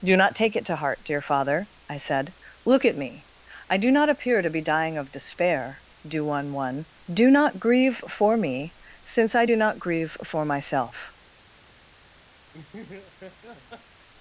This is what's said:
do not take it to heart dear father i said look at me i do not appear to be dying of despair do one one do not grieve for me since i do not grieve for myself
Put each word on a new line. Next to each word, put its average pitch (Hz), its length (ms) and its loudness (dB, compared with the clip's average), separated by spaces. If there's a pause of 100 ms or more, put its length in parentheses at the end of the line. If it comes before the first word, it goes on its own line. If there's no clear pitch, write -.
do 185 140 4
not 190 160 4
take 220 220 0
it 185 100 -4
to 175 100 -4
heart 147 280 -4
dear 147 180 -4
father 143 480 -2 (180)
i 147 100 -8
said 143 360 -4 (320)
look 262 200 4
at 202 120 2
me 139 300 -10 (420)
i 190 80 2
do 226 140 2
not 294 180 4
appear 247 320 0
to 170 80 -2
be 160 100 -4
dying 160 380 -2
of 135 140 -8
despair 139 720 -2 (240)
do 151 180 -4
one 143 280 -4
one 139 340 -6 (260)
do 226 160 6
not 277 300 4
grieve 247 500 2
for 214 260 2
me 147 400 -4 (280)
since 226 320 0
i 233 100 4
do 233 140 2
not 214 240 0
grieve 165 420 -4
for 156 220 -4
myself 143 720 -4 (3000)